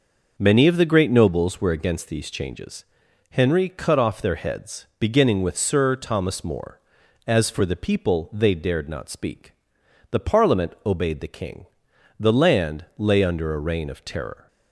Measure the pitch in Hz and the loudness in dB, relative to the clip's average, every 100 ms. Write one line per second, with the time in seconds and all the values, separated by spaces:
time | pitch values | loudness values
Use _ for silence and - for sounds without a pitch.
0 | _ _ _ _ 101 110 156 175 165 160 | _ _ _ _ 4 6 6 4 4 4
1 | 135 120 104 85 87 - 95 80 90 82 | 4 6 6 4 -2 -2 -2 -2 -2 -4
2 | - 78 - - 69 58 - - _ _ | -6 -10 -10 -10 -10 -10 -16 -18 _ _
3 | _ _ _ - 127 175 185 - - 143 | _ _ _ 0 2 2 -2 -4 0 2
4 | 113 - 101 80 - 50 - - - _ | 2 0 -4 -4 -6 -8 -12 -18 -18 _
5 | 110 123 131 98 90 - - 147 135 127 | 0 4 4 2 -2 -4 -2 0 0 -2
6 | - 107 92 - 87 64 50 _ _ _ | -4 -4 -2 -6 -8 -10 -12 _ _ _
7 | _ _ - 113 110 - 92 87 - 202 | _ _ 0 0 0 -2 -2 -2 -2 -2
8 | - 85 78 104 107 87 90 85 73 73 | 0 -2 -2 0 0 0 -4 -4 -6 -12
9 | - - 82 - - _ _ _ _ _ | -12 -10 -10 -10 -20 _ _ _ _ _
10 | _ 117 - 214 214 101 85 - 107 87 | _ -6 0 2 4 2 -2 -4 -4 -2
11 | 85 76 76 - 82 - - _ _ _ | -4 -6 -10 -12 -14 -14 -20 _ _ _
12 | _ _ 110 120 175 117 80 78 - - | _ _ 0 4 4 2 0 -6 -14 -4
13 | 104 101 92 85 80 76 78 82 73 69 | 2 2 2 0 -4 -4 -4 -4 -6 -10
14 | - 82 53 - _ _ _ | -10 -10 -10 -14 _ _ _